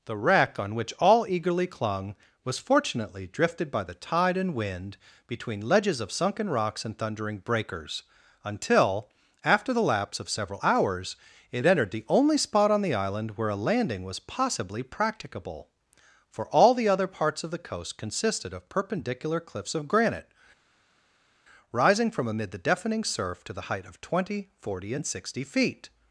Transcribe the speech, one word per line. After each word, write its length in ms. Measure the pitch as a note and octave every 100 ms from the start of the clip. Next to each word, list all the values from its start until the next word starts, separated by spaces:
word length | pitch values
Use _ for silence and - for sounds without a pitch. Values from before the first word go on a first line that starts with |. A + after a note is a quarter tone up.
The 120 | - G#2+
wreck, 400 | B2+ F#3 C#3 -
on 160 | G2+
which 200 | A2 A2+ -
all 280 | F3 A#3 F#3+
eagerly 400 | F3+ F3 F3 F3+
clung, 480 | - A2+ G2 G2 - _ _
was 160 | B2+ -
fortunately 680 | - C#4+ - B2 G#2+ G2 F#2
drifted 420 | - E3 - D#3
by 140 | A2+
the 100 | F2+
tide 420 | F2+ - E3 F#3
and 200 | F3+ F#3+
wind 420 | C3 G#2 F2+ G2 - - - _
between 340 | A#2 - G#2
ledges 400 | A2 G3+ G3+ C3+
of 100 | G#2
sunken 380 | - F#3 G3+ G#3
rocks 340 | B2+ G#2+ -
and 140 | A#2 -
thundering 400 | A2 G#2+ G#2+ G#2
breakers, 640 | G#2 A#2 G#2+ F2 D2+ - _ _ _ _
until, 680 | G#2+ G#2 - A#3 A2+ G2 - _ _ _
after 300 | D3+ G3+ -
the 100 | A#3+
lapse 380 | F#3 G#2+ G2+ -
of 80 | G2
several 340 | - F#2+ G2
hours, 540 | E3 A#3+ B2 F#2 F#2 - - - _
it 140 | B2
entered 280 | C#3+ F3+ G2+
the 120 | A2 -
only 280 | G3+ D4 D4+
spot 340 | - G#3 G#3
on 120 | G#3
the 120 | G3
island 440 | A2 G2 G#2 A2 G#2+
where 100 | G#2+
a 80 | G2+
landing 480 | A#2+ A#3 G3 G2
was 160 | F#2 F#2
possibly 640 | - - C4 - F#2 G#2+
practicable, 880 | B2+ - A3 A3 - G#2+ F2+ D#2 - _ _ _ _ _ _
for 160 | - G#2+
all 240 | D3 G#3+
the 160 | B3+ A3
other 180 | F#3+ F#3
parts 340 | - D3+ D3
of 80 | D#3+
the 80 | E3
coast 380 | - F2 E2+ -
consisted 560 | A2 - A3 - -
of 160 | F#2 _
perpendicular 720 | F#3+ G3 G3 B2 B2 D#3 E3
cliffs 340 | E3 G#2 -
of 140 | D#3+ D3
granite, 420 | G#3+ A3+ F2 - _ _ _ _ _ _ _ _ _ _ _ _ - _
rising 400 | A#2 D3 G3+ A3+
from 160 | - A#2+
amid 240 | G#2+ G#2
the 80 | G2
deafening 460 | C#3 F3+ A3+ A3
surf 400 | G#3+ - F#2 F2+
to 100 | -
the 100 | F#2+
height 220 | - G2+
of 160 | F#2 -
twenty, 500 | - E3+ F#3 G#3 G3 _
forty, 360 | - F#2 G2+
and 120 | C3+
sixty 380 | - F#2+ - A#2+
feet. 460 | C#3 C4 A3 - - _ _